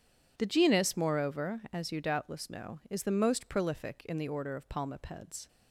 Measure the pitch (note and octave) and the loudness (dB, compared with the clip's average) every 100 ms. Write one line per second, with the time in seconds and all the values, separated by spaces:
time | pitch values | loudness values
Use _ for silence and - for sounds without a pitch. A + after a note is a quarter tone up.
0 | _ _ _ - G#3 D4+ E4+ F#3+ F#3 - | _ _ _ -4 2 6 8 8 6 2
1 | D#3+ D3+ C#3+ D3 D#3 A3+ G#3+ F3 E3 D#3 | 2 2 0 -2 -4 -6 -6 -6 -4 -4
2 | D#3 D3+ - D3+ - - - D#3 - G3 | 0 -2 -4 -10 -8 -10 -10 -12 -8 -4
3 | - G3 A3 B3+ - G3+ F3 D3+ - - | 0 2 4 2 -2 -2 0 -4 -8 -10
4 | - D#3+ D3 D3 C#3+ C3+ _ D3 C#3 C3 | -8 -6 -4 -4 -6 -8 _ -6 -6 -8
5 | - - - - - _ _ | -12 -12 -12 -14 -16 _ _